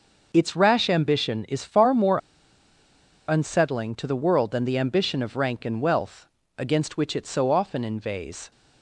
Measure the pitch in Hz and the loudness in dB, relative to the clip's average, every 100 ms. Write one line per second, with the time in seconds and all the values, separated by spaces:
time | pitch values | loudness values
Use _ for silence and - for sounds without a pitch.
0 | _ _ _ 170 160 160 202 233 - 170 | _ _ _ 0 2 2 4 4 2 2
1 | 147 147 - 110 107 135 - 208 233 254 | 2 0 0 -4 -4 -8 0 4 4 4
2 | 190 185 _ _ _ _ _ _ _ _ | 2 0 _ _ _ _ _ _ _ _
3 | _ _ - 156 151 175 156 123 110 117 | _ _ -2 -2 0 0 0 0 -6 -8
4 | 135 131 160 165 113 123 123 127 131 180 | -4 -2 2 2 2 -2 0 0 0 0
5 | 196 139 117 127 131 120 120 113 151 147 | 0 -4 -4 -2 -4 -4 -6 -2 0 0
6 | 90 - _ _ _ - 127 156 151 - | -2 -14 _ _ _ -10 -2 0 0 -4
7 | 147 139 - - 131 160 196 131 113 110 | -4 -4 -4 -2 0 0 -2 -6 -4 -4
8 | 107 98 78 87 - _ _ _ | -6 -8 -10 -14 -18 _ _ _